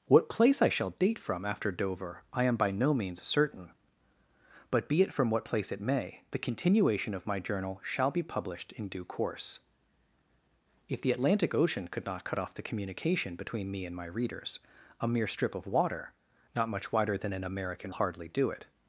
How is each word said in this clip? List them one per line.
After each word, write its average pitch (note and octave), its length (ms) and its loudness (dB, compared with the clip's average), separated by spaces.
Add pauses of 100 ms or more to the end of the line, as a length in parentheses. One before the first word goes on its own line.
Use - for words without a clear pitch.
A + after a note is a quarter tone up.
What D3 240 8
place C4 320 6
I D3+ 80 6
shall G2 220 0
date G#3+ 280 2
from F#2 260 -4
after G#2 260 0
Dover F#2 520 -4 (100)
I B2 100 2
am A#2+ 140 4
by G#2 140 4
no A#2+ 220 2
means F#2+ 320 -2
certain; C#3+ 460 0 (1000)
but A#2 180 2
be D#3+ 140 4
it - 120 2
from A#2+ 160 2
what A2 140 2
place G#2+ 280 -2
it G2+ 100 -6
may, A2+ 500 -2
the - 80 -4
continuation B2+ 760 2
of F#2+ 140 -6
my G2+ 100 -2
Journal F#2+ 460 -4
shall C3+ 260 0
be F3 140 -2
published F#2+ 480 -6
in G#2 160 -6
due F#2 160 -8
course. - 560 -4 (1300)
If C3+ 140 -4
the B2+ 100 2
Atlantic D#3+ 420 2
Ocean A#2 340 0
could - 180 -8
not F#2 180 -6
cut - 160 -4
off F#2 160 -6
the - 80 -10
communication G2+ 720 -2
between G2 340 -6
me G2 160 -6
and F2 100 -8
my F2 100 -8
readers, F2+ 540 -4 (400)
a A#2 80 0
mere A#2 200 0
strip - 260 -2
of G2 140 -8
water, A2 460 -2 (420)
not A2+ 140 0
much - 220 -4
wider G#2 240 2
than G2 180 -4
an F#2+ 100 -4
American F#2 500 -6
hardly F2 380 -2
do B2+ 220 0
it. - 160 -10 (240)